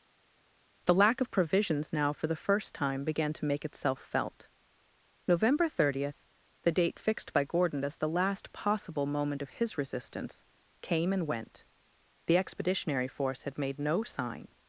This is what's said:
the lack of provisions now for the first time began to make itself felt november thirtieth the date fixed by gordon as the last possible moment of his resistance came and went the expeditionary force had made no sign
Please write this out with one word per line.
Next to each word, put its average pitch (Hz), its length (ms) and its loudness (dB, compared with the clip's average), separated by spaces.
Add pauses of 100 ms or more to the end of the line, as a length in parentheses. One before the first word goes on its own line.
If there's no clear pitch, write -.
(840)
the 175 100 6
lack 208 260 4
of 247 80 0
provisions 165 640 2
now 147 180 2
for - 160 -4
the 156 160 -4
first - 320 0
time 135 300 -2
began 151 300 0
to - 100 -6
make 147 220 0
itself - 360 -2
felt - 460 -4 (800)
november 233 400 4
thirtieth 143 560 0 (380)
the 170 100 4
date 170 260 0
fixed - 340 -2
by 143 120 4
gordon 156 400 0
as 147 120 -4
the 156 120 -2
last 185 440 -2
possible 170 540 -2
moment 147 360 -2
of - 160 -10
his 233 200 -2
resistance - 680 -6 (360)
came 170 320 0
and 190 140 -2
went - 400 -6 (600)
the 170 100 6
expeditionary 156 680 0
force 135 340 -2
had - 160 -6
made 135 200 -2
no 156 260 0
sign 117 440 -6 (200)